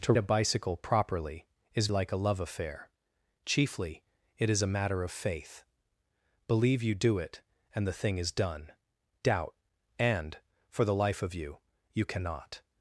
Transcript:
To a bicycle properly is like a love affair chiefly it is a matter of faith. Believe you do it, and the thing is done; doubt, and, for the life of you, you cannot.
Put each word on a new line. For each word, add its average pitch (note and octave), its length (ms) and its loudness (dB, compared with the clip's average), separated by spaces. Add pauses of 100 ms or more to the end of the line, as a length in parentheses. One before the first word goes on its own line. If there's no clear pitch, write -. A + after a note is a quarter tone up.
To - 140 4
a A2+ 60 6
bicycle G#2 560 0
properly E2 680 -2 (280)
is G#2+ 160 0
like G2 220 0
a F#2+ 100 -2
love G2+ 180 2
affair D#2+ 500 -6 (540)
chiefly G2+ 580 -2 (360)
it A2 120 2
is G#2 120 2
a G2 60 2
matter G2 360 0
of F2 80 -6
faith. - 520 -6 (840)
Believe A#2+ 340 4
you A2 120 0
do G#2 240 2
it, - 240 -8 (320)
and G#2 120 0
the F#2 60 0
thing G2 260 -2
is F2 140 -2
done; D#2 400 -4 (520)
doubt, G2 300 0 (440)
and, F#2+ 400 0 (320)
for - 140 0
the G2+ 120 4
life G2+ 260 2
of F#2 120 -4
you, D2+ 240 -8 (340)
you G#2+ 140 0
cannot. E2+ 560 -6 (200)